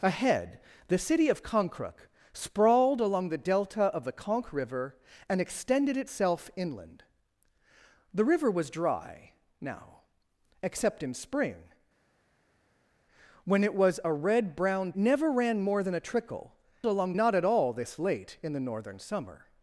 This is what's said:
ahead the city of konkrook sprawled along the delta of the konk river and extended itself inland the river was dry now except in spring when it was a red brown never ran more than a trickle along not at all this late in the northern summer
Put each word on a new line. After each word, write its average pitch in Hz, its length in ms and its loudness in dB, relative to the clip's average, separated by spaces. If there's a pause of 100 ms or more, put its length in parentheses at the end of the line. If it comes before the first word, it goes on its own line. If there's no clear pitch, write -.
ahead 170 580 0 (280)
the 185 100 0
city 311 320 2
of - 140 0
konkrook 170 640 -4 (240)
sprawled 240 680 4
along 190 280 0
the 156 80 -2
delta 196 460 0
of 170 200 0
the 127 80 -6
konk - 420 -4
river 131 440 -6 (320)
and 190 100 0
extended 269 580 0
itself 185 580 -2
inland 123 480 -8 (1080)
the 208 120 2
river 311 240 2
was 170 200 0
dry 123 640 -4 (260)
now - 420 -12 (640)
except - 400 -2
in 131 100 -4
spring 196 420 -4 (1900)
when 196 180 4
it 202 120 0
was 190 280 4
a 165 100 0
red 185 420 0
brown 190 420 0
never 269 340 2
ran 240 300 2
more 202 220 0
than 185 120 -2
a 165 60 -2
trickle - 540 -6 (320)
along 190 300 0
not 220 180 4
at 175 100 2
all 180 280 4
this 117 260 -8
late 151 440 -4
in 156 100 -6
the 143 80 -4
northern 110 380 -8
summer 107 480 -10 (160)